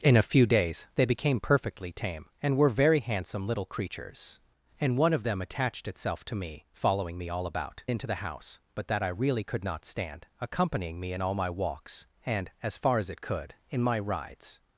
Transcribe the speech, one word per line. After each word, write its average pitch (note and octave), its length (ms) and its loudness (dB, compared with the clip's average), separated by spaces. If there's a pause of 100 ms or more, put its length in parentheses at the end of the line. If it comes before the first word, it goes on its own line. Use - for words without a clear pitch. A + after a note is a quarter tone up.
In C3 140 10
a G#2+ 60 8
few B2+ 240 6
days F#2+ 480 2
they C3+ 100 4
became B2 340 0
perfectly G2 520 0
tame, E2 340 -6 (160)
and C#3 160 2
were C#3+ 120 6
very C#3 320 4
handsome G2 440 -2
little G#2 220 -2
creatures; - 760 -8 (380)
and C3 180 2
one E3 160 4
of C#3 80 0
them G2+ 220 -2
attached - 440 -4
itself - 380 -4
to - 100 -6
me, E2 380 -6
following F#2+ 460 0
me F2 100 -6
all F2+ 160 -2
about, D#2+ 420 -6
into A#2+ 200 -2
the G#2+ 180 -4
house - 360 -8 (140)
(but - 140 -6
that G#2 140 0
I F#2+ 60 0
really A2+ 360 0
could F#2+ 200 -4
not E2+ 200 -4
stand), D#2+ 400 -6 (160)
accompanying G2 580 -2
me F2+ 140 -4
in F#2 80 -4
all F#2+ 140 0
my F2+ 160 0
walks, F2 560 -6 (180)
and, G#2 260 -2 (120)
as A2 160 -4
far B2+ 180 2
as G2 140 -2
it - 100 -10
could, D#2+ 360 -6 (120)
in B2 140 -2
my A#2+ 160 2
rides. - 640 -6 (140)